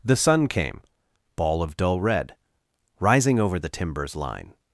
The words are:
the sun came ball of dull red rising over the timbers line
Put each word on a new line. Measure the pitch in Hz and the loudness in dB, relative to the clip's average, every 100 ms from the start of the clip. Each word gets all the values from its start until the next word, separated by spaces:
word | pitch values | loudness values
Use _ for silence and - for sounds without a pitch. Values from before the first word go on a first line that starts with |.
the | 113 | 2
sun | 131 - 160 147 | 2 4 4 2
came | - 69 - _ _ _ _ _ | -2 -4 -8 _ _ _ _ _
ball | - 80 80 | -4 -2 -2
of | 82 78 | -4 -2
dull | 90 92 | 0 0
red | 104 101 65 - _ _ _ _ _ _ | 0 -2 -4 -12 _ _ _ _ _ _
rising | 98 131 135 120 | 4 4 4 2
over | 104 90 | 2 0
the | 78 | -6
timbers | - 87 73 73 | -6 -6 -4 -6
line | 78 69 50 50 _ _ | -6 -8 -8 -14 _ _